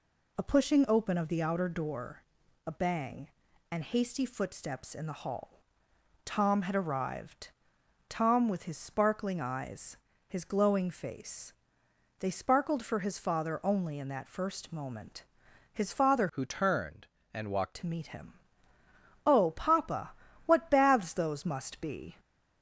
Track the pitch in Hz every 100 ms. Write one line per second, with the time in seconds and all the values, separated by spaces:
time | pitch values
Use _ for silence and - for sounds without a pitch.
0 | _ _ _ - - 285 - 294 269 220
1 | 208 175 156 165 160 170 180 165 151 127
2 | 123 - _ _ _ _ - 156 180 170
3 | 131 - 147 _ _ _ _ 170 151 240
4 | 240 - 262 - 190 - 156 131 - -
5 | 156 143 151 117 - _ _ _ _ _
6 | _ _ - - 202 202 180 196 165 135
7 | 127 131 - - - _ _ _ _ _
8 | _ - 226 240 240 180 - 151 - -
9 | 214 214 202 180 127 131 - - - -
10 | _ _ _ 180 - 202 208 202 180 -
11 | - - - - - _ _ _ _ _
12 | _ _ 190 - - 262 285 285 226 214
13 | 196 - - 165 160 160 185 202 170 147
14 | 135 135 - - 190 - - 156 139 113
15 | 92 - - _ _ - _ - 202 -
16 | 269 269 185 - 135 - 196 151 78 -
17 | - _ _ 110 107 98 92 - 170 165
18 | 151 85 80 - _ _ _ _ _ _
19 | _ _ - 269 170 - - 320 - 131
20 | - - - - - 226 - 269 277 254
21 | 170 - 160 147 180 135 - - 156 92
22 | 73 - _ _ _ _